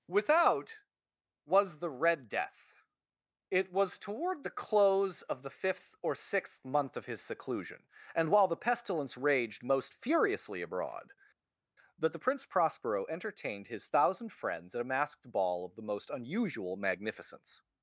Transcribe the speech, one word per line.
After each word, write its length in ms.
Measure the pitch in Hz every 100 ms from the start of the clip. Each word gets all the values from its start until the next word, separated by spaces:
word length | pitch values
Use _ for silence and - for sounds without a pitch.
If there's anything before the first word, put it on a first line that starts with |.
| -
Without 720 | 185 208 320 294 143 143 - _ _ _ _ _ _
was 320 | - 190 196 151
the 120 | 165
"Red 380 | 127 165 160 117
Death." 480 | 101 80 _ _ _ _ _ _ _ _ _ _
It 200 | 185 185
was 280 | 185 196 -
toward 440 | 202 220 349 320
the 60 | 269
close 720 | - - 208 202 196 196 165
of 200 | - 139
the 80 | 135
fifth 420 | - 190 185 - _
or 140 | 165
sixth 500 | 156 - 196 - -
month 320 | 131 143 139 -
of 80 |
his 160 | - 113
seclusion, 680 | - 113 - 113 90 - _ - - -
and 140 | 160
while 180 | 208 190
the 80 | 165
pestilence 640 | 233 240 - 170 139 127
raged 440 | 143 135 117 -
most 300 | 123 135 -
furiously 720 | - 247 320 185 101 - 95
abroad, 500 | 85 90 71 50 - - _ _ _ _ _ _ _ _
that 140 | 160
the 60 | 160
Prince 260 | - 277
Prospero 600 | - 190 160 - 120 101 98
entertained 640 | 170 214 - 139 101 98
his 200 | 107 -
thousand 460 | 147 160 - 226
friends 400 | - 107 85 90
at 80 | 120
a 60 | 123
masked 440 | 131 147 - 127
ball 320 | 104 92 90
of 120 | 90 104
the 60 |
most 280 | 107 104 -
unusual 680 | 139 120 208 214 120 92 95
magnificence. 840 | 101 92 107 - - - - - _ _